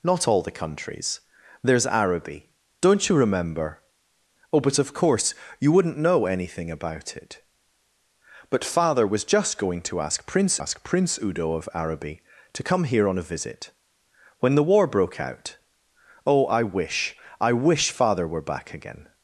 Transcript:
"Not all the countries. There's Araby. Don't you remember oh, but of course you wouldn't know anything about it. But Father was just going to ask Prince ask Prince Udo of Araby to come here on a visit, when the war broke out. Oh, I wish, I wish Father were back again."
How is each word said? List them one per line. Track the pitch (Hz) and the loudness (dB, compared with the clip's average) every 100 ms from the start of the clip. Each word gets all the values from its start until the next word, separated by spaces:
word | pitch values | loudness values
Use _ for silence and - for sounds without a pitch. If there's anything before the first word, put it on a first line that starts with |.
"Not | 170 180 - | 0 0 2
all | 101 | 2
the | 85 - | 0 -8
countries. | 80 73 - - - - _ _ - - | -8 -8 -12 -10 -8 -10 _ _ -20 -2
There's | 123 123 | 2 2
Araby. | 117 110 98 87 - 73 _ _ _ _ | 4 2 2 0 -4 -14 _ _ _ _
Don't | 180 196 - | 4 4 4
you | |
remember | 165 113 95 85 80 78 - _ _ _ _ _ _ _ | 4 4 2 -2 -4 -6 -8 _ _ _ _ _ _ _
oh, | 156 | 2
but | 135 135 | 2 2
of | 135 | -2
course | - 170 113 - - - - | 0 2 2 0 -6 -20 0
you | 143 | 4
wouldn't | 180 170 147 165 | 4 4 0 2
know | 175 | 2
anything | 95 92 87 - 82 | 2 0 -4 -8 -8
about | 78 82 80 - | -6 -8 -8 -12
it. | - - - _ _ _ _ _ _ _ _ _ - - | -16 -18 -20 _ _ _ _ _ _ _ _ _ -20 -4
But | 127 | -4
Father | - - 170 131 104 | 0 0 2 2 2
was | 104 - | 0 2
just | 208 - - | 0 0 -2
going | 95 87 | -4 -4
to | - 87 | -4 -4
ask | 78 - | -4 -6
Prince | - 190 196 - | -2 0 0 0
ask | - - | -4 -8
Prince | - 180 180 - | -2 0 0 -2
Udo | 104 85 82 | -4 -4 -4
of | 80 - | -4 -6
Araby | 85 80 78 76 78 _ - _ | -6 -4 -6 -10 -12 _ -20 _
to | - | -12
come | - 185 | -4 -2
here | 147 120 101 | 0 2 2
on | 92 | 0
a | 85 | -6
visit, | 82 - - - _ _ _ _ _ _ _ | -8 -8 -12 -18 _ _ _ _ _ _ _
when | 123 | 2
the | 143 151 | 2 4
war | 208 170 | 2 2
broke | 104 87 - | 0 0 -2
out. | 65 - - - _ _ _ _ _ _ - | -10 -10 -16 -18 _ _ _ _ _ _ 0
Oh, | 143 131 | 2 2
I | 113 | 0
wish, | 110 92 80 - - - - - | 0 -2 -4 -4 -8 -10 -20 -2
I | 120 | 0
wish | 120 147 147 - | 2 2 2 -2
Father | - 120 90 82 | 0 2 2 -2
were | 82 73 | -6 -6
back | 67 - | -8 -10
again." | 78 - 71 76 _ | -16 -16 -18 -20 _